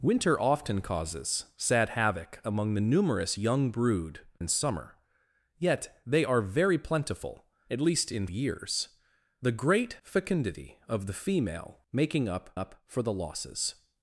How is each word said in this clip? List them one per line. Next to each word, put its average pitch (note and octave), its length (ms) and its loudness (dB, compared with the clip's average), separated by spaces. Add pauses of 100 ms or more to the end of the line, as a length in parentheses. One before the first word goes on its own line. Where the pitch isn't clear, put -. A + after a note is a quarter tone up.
Winter F#3 360 4
often A#2+ 420 2
causes E2 760 -4
sad A#2 320 2
havoc G#2+ 540 -2
among G#2+ 300 0
the G2+ 80 2
numerous A#2 560 2
young A#2+ 340 2
brood G#2 560 0 (120)
in E2+ 100 -6
summer. - 480 -2 (640)
Yet - 480 -2
they C#3+ 180 4
are B2 160 4
very D3 380 2
plentiful, - 680 -4 (260)
at B2 120 -2
least E3 280 2
in G2+ 180 -2
years, - 720 -4 (420)
the B2 120 0
great F3+ 500 0
fecundity C3+ 840 -2
of G#2 200 -2
the G2+ 80 -6
female A#2 680 -2 (140)
making C#3+ 340 0
up F#2 300 -6
up - 300 -8
for - 180 -4
the A2 120 -2
losses. - 720 -6 (160)